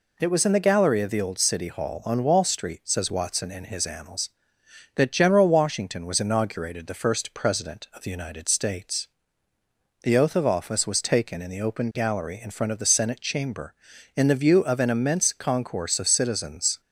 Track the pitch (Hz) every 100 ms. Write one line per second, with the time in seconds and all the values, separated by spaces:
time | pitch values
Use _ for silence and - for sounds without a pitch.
0 | _ _ 170 175 208 202 196 202 185 110
1 | 101 104 92 92 - 95 87 - 76 76
2 | - 120 127 185 180 - 92 80 - -
3 | 95 92 87 - 90 92 87 90 85 78
4 | 85 95 - _ _ _ _ - - -
5 | 135 - 175 202 185 160 151 - 95 90
6 | 87 90 101 110 110 - 82 85 80 90
7 | - 92 - - 113 95 82 - - -
8 | 101 90 82 80 80 - 110 92 - -
9 | - _ _ _ _ _ _ _ _ _
10 | 123 120 156 185 139 90 - 107 - 98
11 | - 123 - 87 90 92 110 - 117 123
12 | 113 104 82 98 113 - 110 110 - -
13 | 113 - - 147 139 110 73 _ - -
14 | - - 135 135 147 185 151 127 120 117
15 | 131 175 - - - 127 120 95 85 -
16 | 95 - 123 104 76 78 - - _